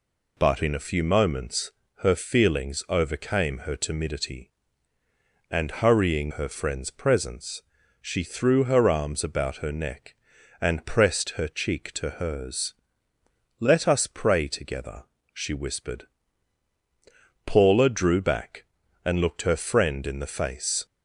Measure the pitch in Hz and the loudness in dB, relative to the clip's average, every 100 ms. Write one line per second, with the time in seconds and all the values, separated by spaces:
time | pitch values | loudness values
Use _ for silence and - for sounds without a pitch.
0 | _ _ _ _ 78 67 78 71 - 90 | _ _ _ _ 2 2 -2 -4 -4 -2
1 | 82 101 98 67 58 - - _ _ _ | 2 4 2 0 -6 -8 -8 _ _ _
2 | 98 87 - 123 104 71 67 71 - 90 | 0 0 2 4 4 2 -4 -8 -2 0
3 | 78 78 - 104 78 65 - 71 - 78 | 0 -4 -4 -2 -2 -4 -6 -6 -4 -4
4 | 78 71 - 65 - _ _ _ _ _ | -4 -4 -8 -10 -16 _ _ _ _ _
5 | _ _ _ _ _ 82 76 - 113 113 | _ _ _ _ _ -4 -4 2 4 6
6 | 92 76 73 - 69 - 76 67 65 - | 4 2 -2 -4 -8 -4 -6 -4 -10 -4
7 | 139 117 62 62 - - _ _ _ _ | 0 0 0 -10 -14 -14 _ _ _ _
8 | - 98 87 - 123 131 127 131 110 78 | -6 -4 -4 0 4 4 4 4 6 2
9 | 76 78 80 76 69 - 76 76 76 60 | -2 -4 -4 -2 -4 -4 -6 -4 -6 -8
10 | - _ _ _ _ _ 87 82 - - | -18 _ _ _ _ _ -2 -2 0 4
11 | 101 - - - 78 - - 85 - - | 4 4 -6 -4 -6 -4 -4 -4 -6 -8
12 | 76 - 85 71 64 - - _ _ _ | -8 -6 -6 -6 -8 -8 -8 _ _ _
13 | _ _ _ _ _ _ 117 160 - 139 | _ _ _ _ _ _ 4 4 4 2
14 | - - 113 90 71 - - 67 57 58 | 0 0 2 4 2 -6 -8 -8 -8 -16
15 | _ _ _ - - 71 69 - - 62 | _ _ _ -10 -6 -4 -4 -6 -8 -10
16 | - _ _ _ _ _ _ _ _ _ | -14 _ _ _ _ _ _ _ _ _
17 | _ _ _ _ - 107 98 104 131 107 | _ _ _ _ 0 4 6 6 4 2
18 | 90 90 95 60 - - _ _ _ _ | 2 2 0 -2 -6 -20 _ _ _ _
19 | 87 87 85 - 92 80 - 117 85 69 | -2 0 0 0 -2 -2 0 2 2 -2
20 | 69 69 71 - 69 62 - - - _ | -6 -6 -8 -6 -6 -6 -6 -6 -8 _